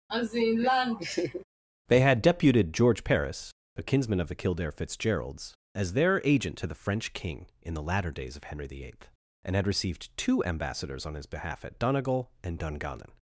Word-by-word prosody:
They 125 Hz, +1 st, +8 dB
had 130 Hz, -4 st, +6 dB
deputed 130 Hz, -, +5 dB
George 120 Hz, -1 st, +4 dB
Paris, -, -, -1 dB, 0.2 s
a -, -, -7 dB
kinsman 125 Hz, -8 st, +1 dB
of 85 Hz, -, -1 dB
the -, -, -8 dB
Kildare 90 Hz, -5 st, -3 dB
Fitzgeralds, -, -, -4 dB, 0.2 s
as 95 Hz, -3 st, -3 dB
their 185 Hz, -, +4 dB
agent 140 Hz, -9 st, +3 dB
to -, -, -5 dB
the -, -, -9 dB
French 100 Hz, +3 st, -4 dB
King, -, -, -8 dB, 0.2 s
in 85 Hz, -, -8 dB
the 75 Hz, -, -6 dB
latter 90 Hz, +1 st, -1 dB
days 65 Hz, -1 st, -10 dB
of 75 Hz, -, -16 dB
Henry 75 Hz, -2 st, -10 dB
the 70 Hz, +1 st, -13 dB
Eighth., 65 Hz, -, -18 dB, 0.4 s
and 90 Hz, -, -3 dB
had 100 Hz, 0 st, +1 dB
received 95 Hz, -2 st, -2 dB
two 255 Hz, 0 st, +2 dB
ambassadors 75 Hz, -3 st, -5 dB
on 75 Hz, -, -8 dB
his 75 Hz, -, -11 dB
behalf -, -, -9 dB
at -, -, -13 dB
Donegal 130 Hz, 0 st, 0 dB
and 85 Hz, -3 st, -7 dB
Dungannon. 75 Hz, -3 st, -8 dB
95 Hz, 170 wpm, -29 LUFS, 75-125 Hz, 0.4 s, They